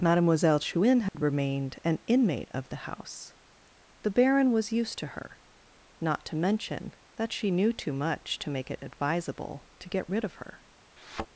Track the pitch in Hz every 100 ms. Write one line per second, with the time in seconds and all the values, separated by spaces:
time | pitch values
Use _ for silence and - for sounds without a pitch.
0 | 175 175 170 160 165 151 - 170 220 254
1 | 196 - 147 143 139 139 135 - 165 165
2 | - 254 220 123 - - - 127 - -
3 | - - - - _ _ _ _ _ _
4 | 214 202 262 277 262 226 214 226 226 -
5 | 143 - - - - _ _ _ - -
6 | 165 156 - 156 180 214 - - - -
7 | _ - 226 - 208 175 208 233 - 135
8 | 147 - - - - 139 - - 135 -
9 | 143 170 165 - - - - - - 190
10 | - 202 208 - - - - _ _ -
11 | - - -